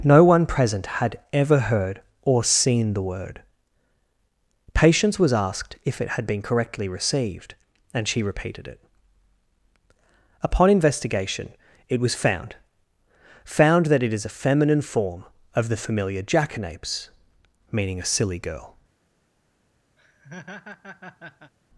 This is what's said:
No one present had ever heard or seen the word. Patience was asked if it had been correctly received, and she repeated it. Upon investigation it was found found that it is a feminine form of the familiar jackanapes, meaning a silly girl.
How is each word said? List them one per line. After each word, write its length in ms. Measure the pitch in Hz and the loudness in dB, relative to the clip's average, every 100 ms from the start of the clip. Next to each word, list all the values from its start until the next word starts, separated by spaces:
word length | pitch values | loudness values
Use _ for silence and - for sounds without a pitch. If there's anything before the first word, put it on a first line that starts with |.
No 200 | 143 143 | 8 8
one 240 | 175 170 165 | 10 6 4
present 380 | - 120 101 - | 0 0 0 -8
had 320 | - 117 - _ | -4 -4 -4 _
ever 280 | 143 143 143 | -2 2 2
heard 420 | 107 113 95 98 _ _ | 2 0 -2 -6 _ _
or 200 | - 123 | 0 2
seen 520 | 113 - - 120 110 | 2 2 2 2 0
the 80 | 101 | -2
word. 400 | 92 92 85 - _ _ _ _ _ _ _ _ _ _ _ _ - | -4 -8 -10 -16 _ _ _ _ _ _ _ _ _ _ _ _ -6
Patience 460 | - 160 160 208 208 | 4 4 4 0 0
was 120 | 165 | 0
asked 460 | 117 95 - - - | 2 -2 -6 -14 -8
if 160 | - - | -8 -6
it 100 | 113 | -6
had 160 | - 110 | -6 -4
been 160 | 104 | -6
correctly 460 | - 120 117 - 98 | -2 -2 -2 -6 -8
received, 680 | 92 - 143 113 87 - - _ _ _ | -4 -4 -2 -4 -8 -16 -20 _ _ _
and 140 | 123 107 | -6 -4
she 160 | 123 | -2
repeated 460 | 101 - 98 - - | -4 -6 -10 -12 -14
it. 120 | - _ _ _ _ _ _ _ _ _ _ _ _ _ _ _ _ | -18 _ _ _ _ _ _ _ _ _ _ _ _ _ _ _ _
Upon 300 | 160 - 185 | -2 4 6
investigation 760 | 202 156 - 120 104 98 - 95 - _ _ _ | 6 4 0 -4 -4 -4 -8 -10 -18 _ _ _
it 100 | 127 | -2
was 160 | 120 | -2
found 400 | - 123 90 110 - _ _ _ _ _ _ _ - | 0 -2 -2 -8 -18 _ _ _ _ _ _ _ -20
found 420 | - - 151 170 156 | -6 4 6 6 4
that 160 | 143 | 2
it 100 | 120 | 2
is 140 | 110 107 | -2 -6
a 140 | - | -4
feminine 420 | 131 143 147 151 | 0 2 4 2
form 420 | 135 120 95 87 - _ _ | 0 -2 -4 -8 -18 _ _
of 160 | - 113 | -4 -2
the 60 | 107 | -4
familiar 440 | - 107 98 95 | -2 -2 -2 -6
jackanapes, 880 | 101 165 147 - 90 78 - - - _ _ _ _ _ _ | -2 -2 -2 -6 -10 -12 -10 -12 -12 _ _ _ _ _ _
meaning 280 | 113 95 90 | -4 -4 -6
a 60 | |
silly 340 | - - 107 87 | -6 -2 -2 -4
girl. 400 | 85 73 - _ _ _ _ _ _ _ _ _ _ _ _ _ _ _ 139 180 151 196 208 196 196 175 185 _ 165 _ 151 _ _ | -8 -10 -14 _ _ _ _ _ _ _ _ _ _ _ _ _ _ _ -20 -18 -16 -18 -20 -20 -20 -20 -20 _ -20 _ -20 _ _